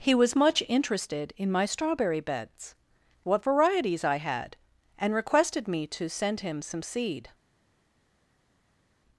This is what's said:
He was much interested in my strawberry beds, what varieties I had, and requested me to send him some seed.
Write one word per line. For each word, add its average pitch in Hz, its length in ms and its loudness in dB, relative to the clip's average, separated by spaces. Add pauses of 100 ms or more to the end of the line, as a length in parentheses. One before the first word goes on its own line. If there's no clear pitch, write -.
He 262 140 4
was 240 200 4
much 294 320 4
interested 190 680 -2
in 196 140 -2
my 190 160 2
strawberry 226 540 -2
beds, - 520 -8 (520)
what 202 200 2
varieties 277 580 2
I 143 140 2
had, 143 400 -6 (420)
and 208 140 0
requested 285 560 2
me 160 180 -4
to 165 220 -6
send 208 320 -4
him 156 200 -6
some 165 220 -8
seed. 190 460 -6 (1900)